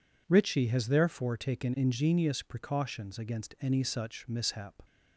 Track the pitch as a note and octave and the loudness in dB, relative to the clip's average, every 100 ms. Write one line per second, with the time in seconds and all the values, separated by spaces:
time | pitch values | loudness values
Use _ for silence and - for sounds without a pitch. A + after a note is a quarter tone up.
0 | _ _ - F#3 - C#3+ B2 B2+ A2+ C#3+ | _ _ 4 6 6 0 2 0 2 4
1 | E3+ - B2 A#2 - B2 B2+ B2+ C3 A#2+ | 4 0 -4 -2 -4 -2 -2 2 2 2
2 | D3+ F3 D#3 C3 - A#2+ - C#3+ C3+ - | 2 4 2 -2 -6 -12 -4 -2 -2 -6
3 | G2+ F#2+ A2 A#2 - - C3+ C3 B2+ B2+ | -10 -8 -6 -6 -6 -6 0 2 0 -4
4 | A2+ - - A#2+ A#2 A2 G2+ - - _ | -6 -10 -6 -4 -4 -6 -12 -16 -20 _
5 | _ | _